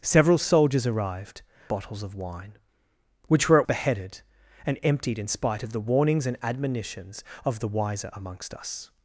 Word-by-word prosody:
Several 165 +1 +7
soldiers 145 -7 +4
arrived 100 -4 -5 0.2
bottles 105 0 -6
of 100 0 -10
wine, 95 +2 -11 0.7
which 155 -1 +4
were 155 -2 +10
at - - 0
beheaded 100 -9 -2 0.4
and 140 - -2
emptied 135 -6 0
in 105 - -6
spite 105 +2 -2
of 115 - -9
the 115 - -3
warnings 140 +6 +2
and 125 0 -3
admonitions 115 -4 -5 0.2
of 135 -5 -2
the 110 0 -4
wiser 105 -1 -3
amongst 90 -4 -11
us. - - -9
115 Hz, 160 wpm, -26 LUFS, 100-140 Hz, 0.7 s, were